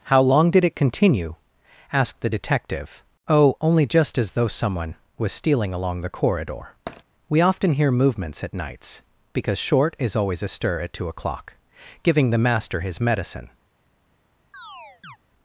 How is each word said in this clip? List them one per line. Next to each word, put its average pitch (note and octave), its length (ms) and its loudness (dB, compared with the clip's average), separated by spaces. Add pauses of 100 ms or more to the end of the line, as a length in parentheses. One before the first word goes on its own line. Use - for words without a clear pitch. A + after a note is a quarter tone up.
"How C3+ 160 4
long C#3 300 4
did F3 140 4
it E3+ 100 0
continue?" A#2 600 2 (580)
asked - 280 -2
the A#2 80 -2
detective. G2+ 760 -4 (240)
"Oh, D3+ 320 6
only D#3+ 260 4
just D#3 320 2
as A2+ 140 0
though A#2+ 160 0
someone F2 480 -2 (220)
was A2 160 -2
stealing A2+ 400 0
along F2+ 280 -4
the F2 140 -6
corridor. D#2 580 -4 (540)
We D#3 140 2
often F3+ 320 2
hear C#3+ 180 2
movements A#2+ 520 0
at - 100 -10
nights, - 480 -10 (320)
because A2+ 240 -2
Short D3 400 2
is A#2+ 180 -4
always G2 280 0
astir F2+ 380 -4
at F2 120 -8
two E2+ 140 -6
o'clock, - 480 -8 (480)
giving D3 260 2
the A2+ 80 2
master A2+ 440 0
his F2+ 180 -6
medicine. G2 500 -4 (2000)